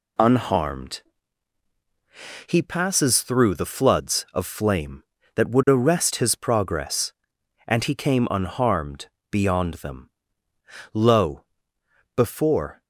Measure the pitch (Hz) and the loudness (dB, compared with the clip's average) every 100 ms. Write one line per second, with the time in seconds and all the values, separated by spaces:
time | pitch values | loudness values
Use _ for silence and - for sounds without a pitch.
0 | _ - 113 123 - 95 76 67 65 - | _ 2 2 2 0 -2 -2 -8 -12 -16
1 | _ _ _ _ _ _ _ _ _ _ | _ _ _ _ _ _ _ _ _ _
2 | _ - - - - 175 147 170 185 185 | _ -20 -20 -20 -2 -2 0 -4 -2 0
3 | 139 - - 127 113 85 87 - 131 85 | 2 0 0 2 2 2 -6 2 4 4
4 | 67 - - - 90 - 107 95 71 67 | 0 -6 -4 -6 -6 -2 0 0 -4 -14
5 | _ _ _ - 113 127 135 135 131 170 | _ _ _ -2 2 2 4 4 4 0
6 | - - 120 - - 113 95 78 67 - | -2 -2 -2 -2 0 0 0 -6 -4 -6
7 | - _ _ _ _ _ - 117 131 139 | -6 _ _ _ _ _ -4 -2 -2 -2
8 | 147 127 120 98 92 - 123 92 73 71 | 0 2 2 -2 -4 -2 0 0 -4 -12
9 | - _ _ 104 98 90 87 78 73 65 | -18 _ _ -2 0 0 -2 -6 -12 -14
10 | 65 _ _ _ _ _ _ - - 107 | -20 _ _ _ _ _ _ -20 -8 2
11 | 113 113 82 71 _ _ _ _ _ _ | 4 4 2 -4 _ _ _ _ _ _
12 | _ - 117 - 156 135 73 - | _ -2 -2 0 0 0 -2 -10